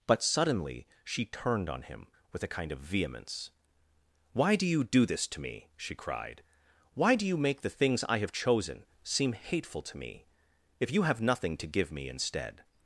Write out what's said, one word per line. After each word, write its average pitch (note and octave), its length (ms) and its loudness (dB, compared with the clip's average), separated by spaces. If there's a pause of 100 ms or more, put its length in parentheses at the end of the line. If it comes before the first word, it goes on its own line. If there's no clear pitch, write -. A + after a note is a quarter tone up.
But A#2 160 6
suddenly F2+ 640 0 (160)
she - 220 -4
turned G#2 440 -2
on C2+ 140 -6
him A1+ 240 -14 (240)
with - 120 -6
a G2 40 -6
kind E2 240 -6
of C#2 80 -6
vehemence. C#2+ 720 -4 (840)
"Why E3 220 6
do G3 100 2
you E3 180 2
do A#2+ 220 6
this D#2+ 220 -2
to - 120 -10
me?" A#1+ 380 -8
she - 160 -8
cried. A1+ 480 -6 (520)
"Why G3+ 220 4
do G#3 100 -2
you F#3 120 2
make C#3 240 0
the - 80 -2
things C3 400 4
I A2+ 80 2
have G#2 140 -2
chosen G2 540 0 (180)
seem C3 300 0
hateful - 500 -4
to - 140 -12
me, A#1+ 280 -10 (540)
if A#2+ 120 0
you F#3+ 120 4
have C3 180 2
nothing A2+ 360 0
to E2+ 100 -8
give E2 240 0
me C#2 180 -6
instead?" B1+ 540 -6 (220)